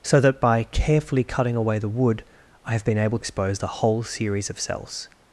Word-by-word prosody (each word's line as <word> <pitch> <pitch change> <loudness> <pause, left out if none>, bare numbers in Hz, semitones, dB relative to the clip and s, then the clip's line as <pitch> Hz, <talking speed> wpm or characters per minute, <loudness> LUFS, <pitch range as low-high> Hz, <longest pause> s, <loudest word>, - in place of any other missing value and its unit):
So 145 - +6
that 135 -1 +4
by 115 -2 +4
carefully 150 +3 +1
cutting 120 -1 -1
away 110 -1 +1
the 105 0 -4
wood 115 -1 +1 0.4
I - - -4
have 115 -3 -2
been 115 -3 +2
able 110 +2 +1
expose 100 -3 -3
the - - -4
whole 115 0 0
series 105 -3 -3
of - - -10
cells. - - -6
115 Hz, 205 wpm, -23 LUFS, 110-125 Hz, 0.4 s, So